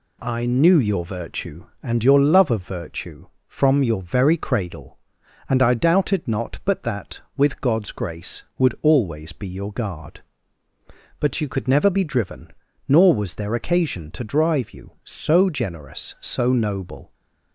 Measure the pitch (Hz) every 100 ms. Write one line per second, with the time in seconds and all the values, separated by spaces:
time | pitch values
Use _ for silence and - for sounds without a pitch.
0 | _ _ 120 117 120 123 165 175 107 98
1 | 87 92 80 - - 76 - _ - 117
2 | 117 139 139 185 185 107 - 90 82 -
3 | 87 73 - _ _ - 135 139 127 101
4 | 90 127 139 165 - 113 87 80 67 -
5 | _ _ _ _ - 135 123 123 170 180
6 | - 190 - 107 117 - - 190 123 101
7 | - - _ - 143 - 123 113 107 -
8 | 98 82 - - _ - 127 - 151 151
9 | 92 76 78 - 98 92 101 104 107 80
10 | 80 - _ _ _ _ _ _ - -
11 | _ _ 143 - 147 135 117 139 196 185
12 | 160 131 101 65 76 - _ _ - 143
13 | 190 113 101 - 104 117 - 180 165 -
14 | 76 - 113 143 160 156 113 67 55 _
15 | - - - 170 190 - 104 82 69 -
16 | - - - - 123 127 107 98 90 71
17 | 80 _ _ _ _